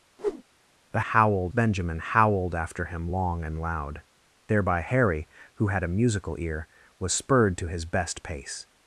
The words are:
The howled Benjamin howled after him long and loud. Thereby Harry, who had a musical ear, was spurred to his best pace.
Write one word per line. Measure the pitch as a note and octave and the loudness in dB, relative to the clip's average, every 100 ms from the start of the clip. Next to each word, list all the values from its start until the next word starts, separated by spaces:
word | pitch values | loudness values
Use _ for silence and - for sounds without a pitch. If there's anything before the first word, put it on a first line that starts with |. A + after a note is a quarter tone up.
| _ _ G4+ - _ _ _ _ _ | _ _ -4 -4 _ _ _ _ _
The | A2 | -2
howled | G#2+ A2+ G#2+ G2 F2+ | 2 4 6 4 0
Benjamin | A#2+ A2+ G2 F2 E2 | 2 2 2 -2 -6
howled | - A2+ G#2+ G2+ F2+ | 0 4 4 2 0
after | E2+ E2 - E2 | -4 -6 -6 -8
him | E2+ E2+ | -6 -4
long | F2+ F2+ E2+ | -2 -2 -2
and | D#2 D#2 | -6 -4
loud. | E2 D#2+ C#2+ D#2 _ _ _ _ - | -4 -4 -6 -12 _ _ _ _ 0
Thereby | G#2+ F#2 F2 | 0 2 0
Harry, | E2 B2+ A2+ D#2 D#2+ - - - | 0 2 4 2 -4 -16 -20 -2
who | G#2+ | 0
had | G2 | 0
a | E2+ | 0
musical | F#2 A#2+ G#2 - D2+ | 2 2 0 -6 -6
ear, | E2 D#2 D#2+ _ _ _ | -4 -6 -8 _ _ _
was | F#2 | -4
spurred | - - C3 G#2+ F2 | -4 2 6 6 2
to | E2+ | -4
his | E2+ | -6
best | E2 F#2+ F2 - | -2 -2 -2 -8
pace. | - D2 - - - _ | -10 -12 -10 -16 -16 _